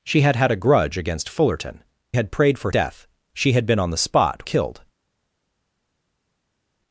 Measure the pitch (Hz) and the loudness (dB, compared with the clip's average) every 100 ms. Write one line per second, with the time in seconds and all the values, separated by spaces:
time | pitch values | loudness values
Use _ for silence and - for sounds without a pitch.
0 | - 160 143 123 131 104 117 135 76 90 | 0 2 2 2 0 2 4 4 2 -4
1 | 82 82 - - 143 78 65 - _ _ | -6 -6 -6 0 0 0 -8 -14 _ _
2 | _ 127 104 - 143 131 98 107 76 - | _ -4 -4 2 2 2 0 0 -2 -6
3 | _ _ _ - 139 123 113 110 90 82 | _ _ _ -2 0 0 2 0 0 -2
4 | - 147 82 - - 147 65 - _ _ | 0 0 0 -2 -4 -2 -4 -8 _ _
5 | _ _ _ _ _ _ _ _ _ _ | _ _ _ _ _ _ _ _ _ _
6 | _ _ _ _ _ _ _ _ _ | _ _ _ _ _ _ _ _ _